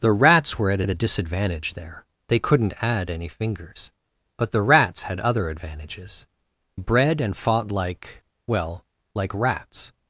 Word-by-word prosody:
The 115 Hz, -2 st, +4 dB
Rats 150 Hz, +6 st, +6 dB
were 100 Hz, -3 st, +1 dB
at 100 Hz, -1 st, -1 dB
at 95 Hz, +1 st, -1 dB
a -, -, 0 dB
disadvantage 90 Hz, -4 st, -1 dB
there; 80 Hz, -2 st, -15 dB, 0.2 s
they 115 Hz, 0 st, +2 dB
couldn't 115 Hz, -10 st, +2 dB
add 110 Hz, -6 st, -1 dB
any 85 Hz, 0 st, -7 dB
fingers. 100 Hz, -2 st, -8 dB, 0.5 s
But -, -, -2 dB
the -, -, +1 dB
Rats -, -, +5 dB
had 95 Hz, -1 st, -7 dB
other 115 Hz, -7 st, 0 dB
advantages 80 Hz, +4 st, -11 dB, 0.5 s
bred 125 Hz, -, +2 dB
and 105 Hz, -9 st, -3 dB
fought 115 Hz, -2 st, -1 dB
like, 90 Hz, -3 st, -6 dB, 0.2 s
well, 85 Hz, +2 st, -4 dB, 0.3 s
like -, -, -4 dB
rats. -, -, -3 dB
95 Hz, 155 wpm, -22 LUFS, 85-115 Hz, 0.5 s, Rats